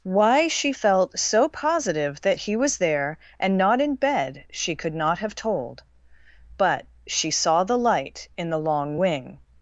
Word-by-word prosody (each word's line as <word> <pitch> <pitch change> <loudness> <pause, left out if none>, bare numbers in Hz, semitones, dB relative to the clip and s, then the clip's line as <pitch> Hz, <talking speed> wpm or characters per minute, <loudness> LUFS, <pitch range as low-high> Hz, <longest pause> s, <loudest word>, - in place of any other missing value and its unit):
Why 215 - +4
she 290 -3 0
felt 195 -7 +2
so 225 +7 +4
positive 175 - -2
that 195 - +2
he 210 +1 -3
was 275 +4 +1
there 150 -3 0 0.2
and 190 0 +1
not 210 +8 +4
in 290 -1 0
bed 200 - -1
she 170 - -3
could 165 +1 -6
not 160 +2 0
have 215 +1 -6
told, 215 - -5 0.7
but - - +1 0.2
she 160 - 0
saw 165 +3 +3
the 245 +5 0
light 220 - -1
in 175 -2 -5
the 160 -1 -2
long 150 0 -2
wing. 150 - -2
185 Hz, 170 wpm, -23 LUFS, 155-235 Hz, 0.7 s, Why